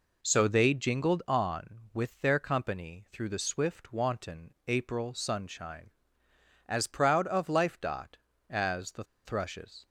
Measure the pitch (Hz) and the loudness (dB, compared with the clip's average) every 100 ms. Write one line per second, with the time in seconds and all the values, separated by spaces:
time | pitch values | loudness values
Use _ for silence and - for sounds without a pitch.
0 | _ _ - 113 107 110 123 139 139 127 | _ _ 2 4 6 6 6 4 0 0
1 | 156 175 - 131 95 82 - 113 113 113 | 0 0 2 0 0 -4 -8 -18 -8 -4
2 | 120 - 139 143 - 135 - 92 82 87 | -4 0 2 2 2 -2 0 -6 -8 -14
3 | - - 110 98 - - 160 - - 110 | -18 -6 -4 -2 -4 -2 -2 -4 -10 -2
4 | 127 120 - 82 82 _ - 123 - 120 | -2 -2 -10 -14 -16 _ -2 -2 0 -4
5 | 117 120 - 104 95 - 82 80 87 _ | -4 -6 -4 -4 -4 -10 -10 -10 -16 _
6 | _ _ _ _ _ _ - 117 120 - | _ _ _ _ _ _ -4 -2 -2 4
7 | 139 156 185 190 165 160 175 - 82 - | 6 6 4 0 2 2 2 0 -6 -6
8 | - - _ _ _ 117 95 90 95 - | -10 -20 _ _ _ -2 0 -2 -6 -12
9 | - _ - 107 90 - - - _ | -14 _ -6 -4 -4 -8 -14 -18 _